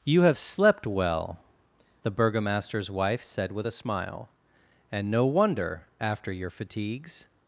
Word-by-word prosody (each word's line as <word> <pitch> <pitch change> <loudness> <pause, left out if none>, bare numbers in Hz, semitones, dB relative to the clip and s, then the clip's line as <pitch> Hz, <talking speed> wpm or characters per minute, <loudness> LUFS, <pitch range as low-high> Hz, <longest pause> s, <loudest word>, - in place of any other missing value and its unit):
"You 160 +4 +6
have 170 -5 +7
slept 205 - +4
well," 90 -6 -2 0.6
the - - -1
burgomaster's 105 -2 0
wife 100 +5 0
said 95 -5 -4
with 105 +3 -4
a 115 - -4
smile; - - -5 0.6
"and 100 0 -2
no 120 +3 +4
wonder, 190 +8 +2
after 105 -3 -3
your 90 -1 -6
fatigues. 110 - -7
110 Hz, 135 wpm, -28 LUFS, 100-130 Hz, 0.6 s, have